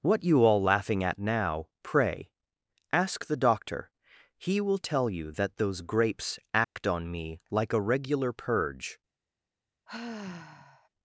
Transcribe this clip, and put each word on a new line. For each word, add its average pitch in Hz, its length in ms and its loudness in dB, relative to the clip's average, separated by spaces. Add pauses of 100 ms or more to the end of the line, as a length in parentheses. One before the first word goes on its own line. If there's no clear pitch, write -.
What 190 200 2
you 156 200 6
all 107 160 8
laughing 98 440 2
at 90 160 -2
now, 101 480 -2 (160)
pray? - 480 -2 (600)
Ask 180 340 -2
the 151 100 -2
Doctor; - 540 0 (480)
he 196 220 -2
will 196 180 0
tell 135 320 0
you 80 220 -6
that 95 260 -4
those 98 280 -2
grapes 110 540 0 (160)
act - 320 -2
on 85 240 0
me 80 300 -8 (100)
like 107 240 0
a 110 80 2
regular 131 520 0
purge. 80 680 -2 (2000)